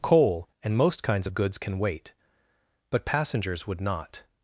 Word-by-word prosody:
Coal 90 - +5
and 110 0 -1
most 170 +8 +4
kinds 100 -3 +1
of 95 0 -1
goods 100 0 +1
can 100 -3 -5
wait; 100 -6 -3 0.8
but - - 0
passengers 115 - 0
would 95 -2 -5
not. 95 -5 -5
100 Hz, 160 wpm, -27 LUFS, 95-115 Hz, 0.8 s, Coal